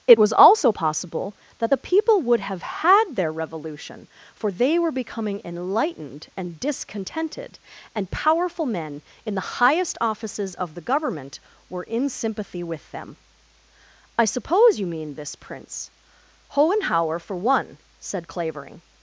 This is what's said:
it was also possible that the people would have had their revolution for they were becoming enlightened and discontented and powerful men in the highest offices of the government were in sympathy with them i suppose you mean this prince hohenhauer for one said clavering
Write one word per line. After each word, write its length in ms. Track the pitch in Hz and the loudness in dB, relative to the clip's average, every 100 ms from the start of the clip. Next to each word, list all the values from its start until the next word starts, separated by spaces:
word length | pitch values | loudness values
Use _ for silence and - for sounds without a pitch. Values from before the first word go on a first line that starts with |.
| - | 8
it 120 | 226 | 8
was 140 | 208 | 8
also 400 | 214 277 427 254 | 8 8 8 2
possible 640 | - 160 156 170 160 190 - _ _ | 2 -2 -2 -6 -6 -6 -10 _ _
that 140 | 226 | 0
the 80 | 262 | 0
people 420 | - 370 427 415 | 2 2 4 2
would 200 | 240 233 | 4 0
have 220 | 190 185 | 0 -8
had 540 | - - 330 403 427 226 | -8 -2 4 4 4 -2
their 160 | 160 | -2
revolution 760 | 160 160 160 156 147 - - - - - | -2 -6 -6 -8 -10 -12 -16 -18 -20 -20
for 160 | _ 214 | _ -6
they 280 | 180 262 339 | 0 2 2
were 140 | 339 | 0
becoming 480 | 254 240 - 214 196 | -2 -6 -4 -4 -4
enlightened 840 | 175 170 180 202 320 - 147 139 - - | -6 -6 -2 0 -2 -4 -12 -12 -12 -8
and 240 | 175 160 | -8 -4
discontented 1000 | 269 277 - 208 190 214 226 - - - - - - | -4 -4 -8 -10 -8 -6 -6 -8 -12 -16 -20 -20 -10
and 160 | 220 196 | -6 -6
powerful 560 | - 302 330 349 - 277 | -2 0 2 0 -2 -2
men 360 | 196 156 143 _ - | -2 -4 -10 _ -12
in 120 | - 190 | -6 -6
the 260 | - - | -6 2
highest 340 | 247 330 359 - | 2 4 -2 -2
offices 540 | 226 214 220 - 196 175 | -2 -2 -6 -6 -6 -4
of 180 | 175 | -8
the 200 | 156 160 | -6 -2
government 460 | 277 302 160 135 - _ _ _ | 0 0 -4 -8 -14 _ _ _
were 140 | 180 | -10
in 260 | - 233 277 | -4 -2 -2
sympathy 540 | - 220 214 202 180 | -2 -4 -4 -6 -6
with 260 | 170 156 - | -6 -6 -8
them 280 | 143 - - _ _ _ _ _ _ _ _ _ - | -12 -12 -16 _ _ _ _ _ _ _ _ _ 0
i 60 | |
suppose 560 | 220 247 - 370 466 233 | 0 0 0 6 6 6
you 80 | 185 | -4
mean 260 | 160 156 | -4 -6
this 220 | 143 147 - | -8 -12 -14
prince 560 | - 139 - - - _ _ _ _ _ _ | -14 -14 -12 -14 -14 _ _ _ _ _ _
hohenhauer 680 | - 311 427 302 170 165 165 | 2 4 2 0 0 0 -4
for 140 | - 180 | -6 -2
one 420 | 208 262 151 151 _ _ | 2 2 0 -14 _ _
said 260 | - 180 165 | -8 -8 -6
clavering 560 | - 165 151 139 - _ _ | -4 -4 -6 -14 -18 _ _